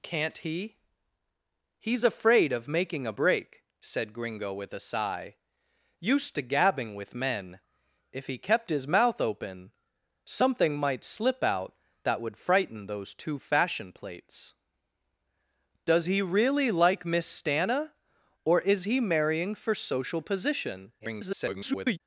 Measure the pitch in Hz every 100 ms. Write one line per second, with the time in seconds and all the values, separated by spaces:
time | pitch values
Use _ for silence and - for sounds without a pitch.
0 | - 165 156 - 160 165 220 _ _ _
1 | _ _ _ _ _ _ _ _ 214 240
2 | 226 - 220 233 151 120 117 160 185 151
3 | 123 107 165 143 - _ _ _ - 131
4 | 110 110 117 110 101 98 101 101 - 113
5 | 104 90 92 _ _ _ _ _ _ _
6 | 175 277 - - 123 135 185 135 113 101
7 | 98 120 131 110 92 90 _ _ _ _
8 | _ 135 135 127 - 220 - 151 131 185
9 | 240 - 120 104 101 92 92 _ _ _
10 | _ _ - - 262 247 165 147 143 131
11 | - - 233 254 117 95 95 _ _ _
12 | 135 107 113 101 - 190 160 110 98 104
13 | 98 - - 127 - 147 175 - 92 -
14 | 101 87 _ - - _ _ _ _ _
15 | _ _ _ _ _ _ _ _ - 165
16 | 165 196 185 190 247 285 269 170 175 180
17 | 170 170 - - 156 147 190 269 311 _
18 | _ _ _ _ 151 170 190 202 180 254
19 | 220 160 151 160 185 208 - 214 - 131
20 | 127 165 - 196 233 294 - 95 98 _
21 | 110 107 180 196 - 95 101 196 254 175